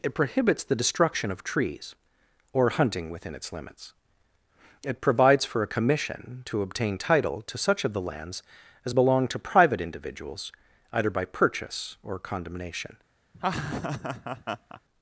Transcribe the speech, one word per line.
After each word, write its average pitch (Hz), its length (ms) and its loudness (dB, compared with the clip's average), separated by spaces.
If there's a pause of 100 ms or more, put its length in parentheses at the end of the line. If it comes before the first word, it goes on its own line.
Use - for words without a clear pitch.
It 139 120 -2
prohibits 202 480 2
the - 120 2
destruction 120 540 2
of 92 140 -6
trees, - 520 -2 (580)
or 127 180 4
hunting 95 400 0
within 85 240 -8
its - 180 -12
limits. - 400 -14 (880)
It 135 180 -6
provides 131 440 8
for - 160 0
a 101 60 0
commission 127 800 -2
to 104 180 -2
obtain 98 340 -2
title 107 460 0
to - 140 -12
such - 280 0
of 113 80 0
the 101 80 -2
lands 85 400 -8 (420)
as 123 120 -4
belong 131 340 4
to - 100 -6
private 135 440 4
individuals, 73 680 -10 (400)
either 110 180 0
by 92 160 -2
purchase - 760 -2
or 95 160 -8
condemnation. 90 760 -8 (2000)